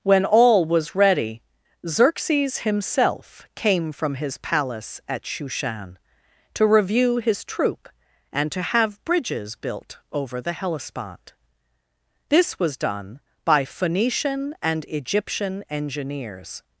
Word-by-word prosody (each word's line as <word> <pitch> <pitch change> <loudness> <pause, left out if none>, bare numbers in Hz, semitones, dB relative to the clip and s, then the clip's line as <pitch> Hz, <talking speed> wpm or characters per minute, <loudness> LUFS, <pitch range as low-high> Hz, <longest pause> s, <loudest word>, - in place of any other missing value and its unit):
When 195 -1 +5
all 220 -3 +7
was 160 -1 0
ready 180 - +3 0.4
Xerxes 275 - +3
himself, 205 -3 -1
came 180 -7 +1
from 150 -1 -3
his 140 -1 -5
palace 130 -8 -3
at - - -4
Shushan, 110 -9 -5 0.6
to 215 - +4
review 220 +4 +4
his 220 -4 0
troop, - - -2 0.4
and 145 +2 -1
to 185 - -3
have 220 0 +1
bridges 255 - -1
built - - -8
over 130 -4 -4
the 170 - -3
Hellespont. 165 -7 -7 1.0
This 350 +4 +4
was 160 -7 -1
done 100 +4 -5 0.3
by 150 -4 +5
Phoenician 255 - -1
and 160 -1 -1
Egyptian 195 - -3
engineers. 140 -9 -6
170 Hz, 115 wpm, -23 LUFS, 140-215 Hz, 1.0 s, all